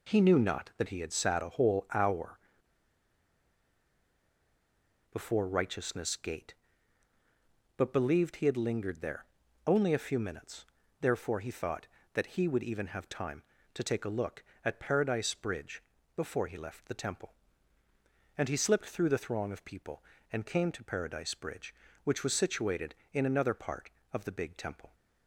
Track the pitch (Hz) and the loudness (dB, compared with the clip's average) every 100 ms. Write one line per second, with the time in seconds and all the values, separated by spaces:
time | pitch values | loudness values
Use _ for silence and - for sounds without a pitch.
0 | - 214 185 170 104 71 - - 98 90 | 6 8 10 10 8 2 -6 -4 -4 -2
1 | 82 - 98 85 85 - 120 98 - 107 | -4 0 2 2 -2 4 4 4 0 2
2 | 101 90 80 - _ _ _ _ _ _ | 4 2 -4 -12 _ _ _ _ _ _
3 | _ _ _ _ _ _ _ _ _ _ | _ _ _ _ _ _ _ _ _ _
4 | _ _ _ _ _ _ _ _ _ _ | _ _ _ _ _ _ _ _ _ _
5 | _ 110 - 110 95 92 95 - - - | _ -10 0 0 2 0 0 -6 -8 -6
6 | 82 - - 80 - - _ _ _ _ | -6 -6 -6 -8 -10 -20 _ _ _ _
7 | _ _ _ _ _ _ _ - 127 139 | _ _ _ _ _ _ _ -2 2 2
8 | 127 175 170 - 147 123 117 113 98 80 | 4 4 2 2 2 2 0 0 -2 -6
9 | 82 69 - _ _ _ - 208 196 147 | -8 -8 -14 _ _ _ 2 4 4 2
10 | - 131 104 80 - - - _ _ _ | 0 -2 -2 -8 -14 -20 -20 _ _ _
11 | 113 120 - 104 117 - 87 78 - _ | 0 0 0 -4 -4 -4 -4 -4 -10 _
12 | _ - - - 175 127 117 104 95 95 | _ -4 -2 0 2 0 -2 -4 -4 -8
13 | - - 85 73 _ _ _ - - 113 | -10 -8 -8 -8 _ _ _ -8 -4 -2
14 | 104 110 104 - - - 113 - - 143 | -2 -2 -4 -6 -20 -6 -6 -6 0 0
15 | 139 120 107 - 107 82 - - _ _ | 2 0 -2 -4 -4 -4 -6 -16 _ _
16 | _ - 160 135 85 90 80 - - 123 | _ -8 -4 -2 -4 -6 -12 -14 -12 -6
17 | 110 110 - _ _ _ _ _ _ _ | -6 -6 -14 _ _ _ _ _ _ _
18 | _ _ _ - 147 143 - 214 - - | _ _ _ -2 0 0 2 2 2 0
19 | 165 135 - 113 101 98 - 95 - 73 | 2 2 0 -2 -2 -6 -12 -14 -12 -14
20 | - - _ 110 107 175 175 - 107 98 | -16 -20 _ -8 -2 0 0 -4 -6 -6
21 | 82 82 82 - - - - _ - - | -4 -6 -8 -8 -10 -10 -16 _ -20 -6
22 | - 135 135 - 185 - 104 85 78 - | -2 -2 0 0 0 0 -2 -2 -6 -12
23 | _ 143 135 135 127 110 - 65 - _ | _ -2 2 2 2 -2 -6 -8 -12 _
24 | _ - - 90 82 - - - - _ | _ -8 -6 -6 -8 -6 -10 -10 -20 _
25 | _ _ | _ _